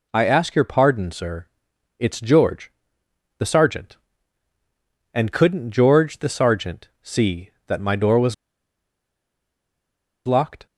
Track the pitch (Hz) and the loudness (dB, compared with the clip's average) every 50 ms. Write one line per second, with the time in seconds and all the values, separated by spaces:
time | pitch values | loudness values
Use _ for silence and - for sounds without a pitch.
0 | _ _ - 113 113 95 131 160 170 - - 160 131 - - 131 135 143 131 110 | _ _ -2 0 2 2 2 0 0 0 -2 -2 -2 0 2 2 2 2 2 0
1 | 95 87 - - 90 85 85 82 82 _ _ _ _ _ _ _ _ _ _ _ | -6 -8 -8 -10 -10 -10 -10 -10 -14 _ _ _ _ _ _ _ _ _ _ _
2 | 120 120 - - 113 110 147 165 127 82 85 - - _ _ _ _ _ _ _ | -6 -6 -4 -6 0 2 4 4 4 2 -2 -8 -16 _ _ _ _ _ _ _
3 | _ _ _ _ _ _ _ _ 123 - - 160 156 147 - - - _ - _ | _ _ _ _ _ _ _ _ -6 0 2 2 2 2 0 -6 -14 _ -20 _
4 | _ _ _ _ _ _ _ _ _ _ _ _ _ _ _ _ _ _ _ _ | _ _ _ _ _ _ _ _ _ _ _ _ _ _ _ _ _ _ _ _
5 | _ _ _ - 113 110 - - 165 165 185 170 120 117 104 123 123 135 143 156 | _ _ _ -4 -4 -4 0 0 0 0 0 -4 -10 -4 0 2 4 6 6 4
6 | 160 147 - _ - - - - 135 120 113 101 - 90 85 - - _ _ _ | 2 0 -6 _ -8 -8 -4 0 0 0 0 0 -2 -10 -12 -12 -18 _ _ _
7 | _ - - 127 113 98 87 85 90 _ _ _ _ _ 101 78 98 101 101 101 | _ -6 -2 0 0 0 -2 -6 -12 _ _ _ _ _ -6 -4 -2 -4 -2 0
8 | 104 104 113 120 123 123 110 _ _ _ _ _ _ _ _ _ _ _ _ _ | 2 2 2 2 0 -2 -4 _ _ _ _ _ _ _ _ _ _ _ _ _
9 | _ _ _ _ _ _ _ _ _ _ _ _ _ _ _ _ _ _ _ _ | _ _ _ _ _ _ _ _ _ _ _ _ _ _ _ _ _ _ _ _
10 | _ _ _ _ _ 127 127 127 151 - - _ - _ _ | _ _ _ _ _ 0 0 0 0 -2 -10 _ -20 _ _